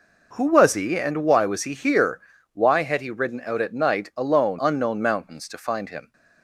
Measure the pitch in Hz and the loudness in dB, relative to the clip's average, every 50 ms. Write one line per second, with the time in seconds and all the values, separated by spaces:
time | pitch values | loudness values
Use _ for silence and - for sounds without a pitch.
0 | _ _ _ _ _ _ - - 254 294 320 302 208 147 - 101 95 113 170 175 | _ _ _ _ _ _ -6 -2 0 4 6 6 6 6 4 -2 -2 -2 -4 -4
1 | 131 147 151 151 151 156 143 120 107 98 101 95 - 135 143 - - 277 285 202 | -4 -4 -4 -2 2 4 4 4 4 2 -2 -4 -6 -8 -10 -4 -2 0 2 2
2 | 117 82 62 - _ _ _ _ _ _ _ 98 110 123 143 170 160 135 147 139 | 2 2 -2 -8 _ _ _ _ _ _ _ 2 2 4 4 2 0 -2 -4 -4
3 | 135 127 113 110 131 123 120 123 117 110 117 113 110 - 107 131 156 143 110 101 | -4 -8 -6 -4 -4 -4 -4 -8 -6 -6 -2 -2 -2 -4 -2 -2 0 0 0 -2
4 | 101 - _ 123 131 139 156 147 127 104 92 87 135 156 151 135 123 117 110 107 | -4 -8 _ -6 -2 2 2 2 2 2 -2 0 -2 -2 0 0 -2 -2 -2 0
5 | 110 117 110 98 82 _ 82 80 - - - - - - 113 110 101 87 87 76 | 0 0 0 -2 -4 _ -18 -16 -16 -16 -16 -10 -6 -6 -6 -6 -8 -10 -12 -14
6 | 65 _ _ _ _ _ _ _ | -16 _ _ _ _ _ _ _